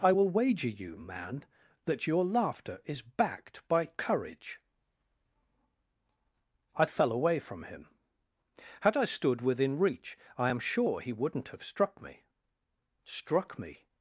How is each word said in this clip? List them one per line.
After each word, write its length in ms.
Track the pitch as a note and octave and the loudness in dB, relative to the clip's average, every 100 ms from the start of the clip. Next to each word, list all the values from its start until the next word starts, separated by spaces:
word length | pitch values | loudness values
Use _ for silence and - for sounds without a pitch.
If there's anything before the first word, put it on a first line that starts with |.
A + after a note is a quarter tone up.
I 100 | F#3 | 6
will 200 | F#3+ G3 | 6 4
wager 400 | F#3 C4 G3 B2 | 4 2 2 -2
you, 260 | G2+ F2+ | -4 -10
man, 500 | E2 A#2+ F#2 F2 C#3 - _ _ _ | -10 -10 -10 -8 -10 -12 _ _ _
that 220 | - C3+ - | -4 -2 0
your 180 | E3+ | 2
laughter 560 | F3+ A#3 F#3 - - F2+ | 2 2 0 -4 -10 -10
is 180 | - C#3+ | -8 -10
backed 640 | - - G3+ - - - _ | -8 0 0 0 -14 -20 _
by 200 | E3 D#3+ | 2 2
courage!" 760 | - - F3 E2 - - - _ _ _ _ _ _ _ _ _ _ _ _ _ _ _ _ _ _ _ _ _ | -6 0 0 -2 -12 -16 -16 _ _ _ _ _ _ _ _ _ _ _ _ _ _ _ _ _ _ _ _ _
I 100 | - | 0
fell 260 | D#3+ - C#3 | 0 4 2
away 300 | A#2 D#3+ E3 | 2 0 0
from 240 | - F2+ | -4 -14
him. 240 | D#2 D2 D2+ _ _ _ _ _ _ - - - | -12 -16 -18 _ _ _ _ _ _ -20 -20 2
Had 160 | G3+ C#4+ | 2 4
I 80 | |
stood 360 | B3 - D3 A#2 | 0 2 0 2
within 380 | B2+ B2+ C3+ C#3+ | 0 2 0 2
reach, 380 | F3 B2 - - - - | 0 0 -12 -20 -16 -2
I 140 | B2+ | 0
am 100 | A#2+ | 0
sure 420 | - - A#3 F#2+ | -2 0 0 0
he 120 | - | -6
wouldn't 360 | A2 D3 B2+ - | -4 -2 -4 -8
have 140 | - | -14
struck 360 | - - G3 - | -14 -2 -2 -2
me. 240 | C#2 - _ _ _ _ _ _ _ _ | -18 -18 _ _ _ _ _ _ _ _
Struck 520 | - - - E3 F#3 - | -12 -12 0 0 0 -12
me! 300 | E2+ - _ _ | -12 -14 _ _